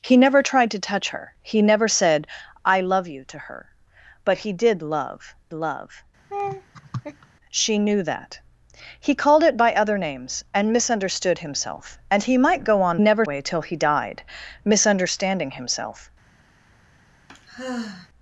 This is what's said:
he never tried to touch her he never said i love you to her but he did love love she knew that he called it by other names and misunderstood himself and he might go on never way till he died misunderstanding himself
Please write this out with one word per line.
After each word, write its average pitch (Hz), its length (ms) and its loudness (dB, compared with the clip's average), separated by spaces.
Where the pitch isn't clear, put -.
he 254 140 6
never 269 240 8
tried 254 300 2
to 208 80 -6
touch 196 300 -6
her - 340 -14
he 220 180 0
never 214 260 4
said 156 380 2
i 190 160 2
love 185 260 0
you 135 180 -14
to - 120 -18
her - 320 -18
but 185 140 2
he 214 120 -6
did 196 300 2
love 151 540 -6
love 156 520 -8
she - 300 -2
knew 208 240 0
that - 360 -8
he 294 120 0
called 294 300 4
it 302 140 2
by 233 180 2
other 208 220 2
names 135 560 -8
and 202 180 0
misunderstood 196 680 0
himself - 600 -10
and 202 140 2
he 254 140 2
might 294 260 2
go 208 180 2
on 175 180 0
never 214 280 4
way 143 160 -8
till 170 180 -4
he 165 160 -8
died 147 460 -2
misunderstanding 190 840 0
himself 120 600 -10